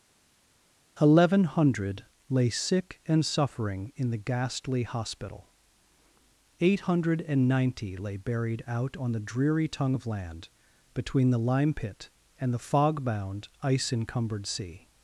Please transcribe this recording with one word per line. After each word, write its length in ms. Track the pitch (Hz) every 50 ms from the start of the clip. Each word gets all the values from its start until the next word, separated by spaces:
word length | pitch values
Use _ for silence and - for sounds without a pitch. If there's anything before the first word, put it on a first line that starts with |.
| _ _ _ _ _ _ _ _ _ _ _ _ _ _ _ _ _ _ _ -
Eleven 440 | 151 151 151 165 175 170 190 202 190
hundred 600 | 151 - 160 156 143 113 - 98 98 98 101 - _ _ _ _
lay 220 | _ 135 131 123 120
sick 500 | - - - - 190 185 - _ - _ _
and 160 | - 160 160 143
suffering 680 | - - - 147 - - - 113 101 95 95 98 123 _
in 140 | - 131 120
the 80 | 117
ghastly 640 | 107 101 - 123 123 127 127 - - - 143 127 127
hospital. 640 | 120 - - 120 107 - - _ 107 98 95 - - _ _ _ _ _ _ _ _ _ _ _ _ _ _ _ _ _ _ _ _ _ _ _
Eight 200 | 175 180 202 190
hundred 440 | - - 175 175 165 165 165 160 -
and 200 | - 143 135 127
ninety 480 | 127 131 131 131 127 120 - 113 95 92
lay 220 | 92 101 104 98
buried 460 | 101 - 127 117 117 117 113 113 113 -
out 320 | - 117 117 123 135 -
on 140 | 165 131 123
the 80 | 113 113
dreary 480 | 104 104 110 123 135 151 156 160 160
tongue 260 | 151 - - 143 131
of 160 | 131 120 -
land 400 | 117 107 101 92 85 82 82 - - _ _ _ _ _ _ _ _ _
between 380 | 123 123 - - 139 127 127
the 80 | 123 117
lime 340 | 113 123 127 135 147 156 143
pit 360 | - - 104 87 _ - - _ _ _ _ _ _
and 140 | 135 123 120
the 60 | 117
fog 440 | - - - 143 147 156 156 151 131
bound, 460 | 123 110 104 98 95 98 104 107 - _ _
ice 300 | - 139 135 131 - -
encumbered 560 | 131 117 113 - - 123 113 107 110 104 101
sea. 400 | - - - 104 87 80 92 _ _ _ _